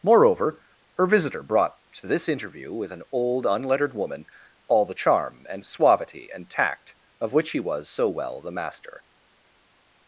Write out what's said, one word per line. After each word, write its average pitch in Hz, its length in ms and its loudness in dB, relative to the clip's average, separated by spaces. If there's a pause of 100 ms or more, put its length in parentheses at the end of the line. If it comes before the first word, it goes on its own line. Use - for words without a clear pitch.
Moreover, 156 600 6 (300)
her 185 120 2
visitor 165 380 0
brought 92 340 2 (160)
to - 140 -14
this 151 200 0
interview 87 460 -8
with 101 180 -8
an 85 200 -14
old 123 340 -2
unlettered 131 480 0
woman 78 320 -6 (420)
all 107 180 4
the 92 100 -8
charm 67 560 0
and 98 160 -10
suavity 82 680 2
and 95 160 -16
tact - 460 -4 (240)
of 113 140 -6
which 156 180 0
he 131 80 -4
was 76 300 -6
so 117 180 -2
well 69 340 -6
the 87 100 -12
master. - 520 -10 (1040)